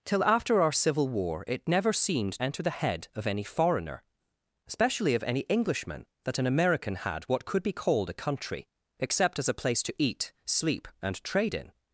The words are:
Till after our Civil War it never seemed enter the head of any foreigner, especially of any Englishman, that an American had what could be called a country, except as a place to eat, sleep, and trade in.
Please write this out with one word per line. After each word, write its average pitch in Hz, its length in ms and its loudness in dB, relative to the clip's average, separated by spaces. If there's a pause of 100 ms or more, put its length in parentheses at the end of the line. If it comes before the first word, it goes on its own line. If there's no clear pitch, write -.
Till 202 180 0
after 220 380 4
our 160 100 4
Civil 143 360 2
War 90 400 -2
it - 200 -4
never 190 260 2
seemed 110 480 0
enter 139 220 -2
the 170 80 0
head 92 440 -2
of 104 120 -4
any 101 160 0
foreigner, 101 600 -2 (640)
especially 214 480 2
of 113 80 0
any 127 180 0
Englishman, 160 680 -2 (180)
that - 140 -2
an 127 80 2
American 143 500 2
had 80 280 -4
what 127 200 0
could 190 180 0
be 196 100 0
called 110 360 2
a 87 40 -6
country, - 520 -4 (340)
except - 400 0
as 135 100 0
a 127 40 0
place 123 300 0
to - 160 -4
eat, - 340 0 (120)
sleep, - 420 -2 (140)
and 95 220 -4
trade 208 300 0
in. 67 180 -8 (240)